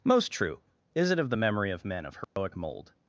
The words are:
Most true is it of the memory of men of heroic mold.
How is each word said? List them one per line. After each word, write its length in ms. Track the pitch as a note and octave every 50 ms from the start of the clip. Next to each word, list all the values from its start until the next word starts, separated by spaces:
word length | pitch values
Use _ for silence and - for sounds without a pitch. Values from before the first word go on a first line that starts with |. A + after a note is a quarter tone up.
| _
Most 280 | C4 B3+ B3 - -
true 300 | - - G2+ E2 C#2+ - _ _ _ _ _ _ _
is 160 | D#3+ F3 F3+
it 80 | F#3 E3
of 100 | D3+ B2
the 80 | B2
memory 340 | A2 A2+ A2 G#2 G#2 G2+ G2
of 140 | F#2 F2 -
men 220 | G2+ F#2 F2+ D2+
of 120 | C#2 - -
heroic 380 | - _ _ G2 F#2+ F#2+ -
mold. 380 | F2+ F2 D#2 A#1+ G1+ - - _ _ _